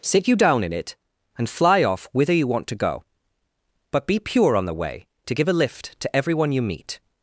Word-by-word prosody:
Sit 195 -1 +2
you 250 - +6
down 120 - +4
in 85 - -5
it, 85 - -7 0.4
and 115 -2 -3
fly 180 +3 +4
off 95 -1 -2
whither 140 +7 +2
you 160 -5 +2
want 120 -2 -2
to - - -6
go. - - -3 0.9
But - - -1
be 195 +4 +1
pure 235 +2 +2
on 95 -2 +1
the 85 - -5
way 80 +1 -8 0.2
to - - -4
give 155 +5 0
a - - +4
lift 170 - -2
to - - -3
everyone 155 0 +1
you 130 -2 0
meet." 95 -8 -7
140 Hz, 225 wpm, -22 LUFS, 110-175 Hz, 0.9 s, you